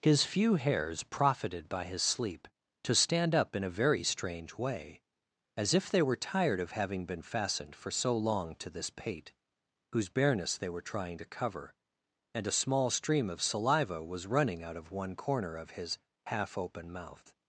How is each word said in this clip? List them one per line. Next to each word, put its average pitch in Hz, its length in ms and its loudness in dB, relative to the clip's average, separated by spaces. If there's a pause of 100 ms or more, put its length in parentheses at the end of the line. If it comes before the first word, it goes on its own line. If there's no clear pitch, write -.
His 151 220 6
few 214 320 4
hairs 98 480 0
profited 95 640 0
by 92 140 -4
his 87 180 -4
sleep, - 460 -2 (360)
to 120 120 2
stand 170 400 4
up 139 200 2
in 98 80 0
a 95 60 -2
very 107 320 2
strange 85 560 -4
way, 95 460 -6 (520)
as 107 200 2
if 185 160 2
they 185 100 6
were 131 140 4
tired 151 440 2
of 90 120 -2
having 95 340 -2
been 87 160 -6
fastened 95 540 -4
for - 160 -8
so 120 260 2
long 104 380 0
to - 160 -10
this 82 180 -6
pate, - 440 -8 (580)
whose 110 180 2
bareness 131 480 2
they 95 120 -4
were 87 120 -6
trying 87 380 -6
to 85 80 -10
cover, 87 480 -6 (600)
and 104 140 -2
a - 140 0
small 135 280 2
stream 143 400 2
of 85 120 -4
saliva 110 600 0
was 87 240 -8
running 101 380 0
out 82 140 -8
of 80 120 -12
one 95 260 -6
corner 98 420 -2
of 80 140 -10
his 87 260 -8 (300)
half 104 280 -4
open 90 340 -6
mouth. - 440 -12 (160)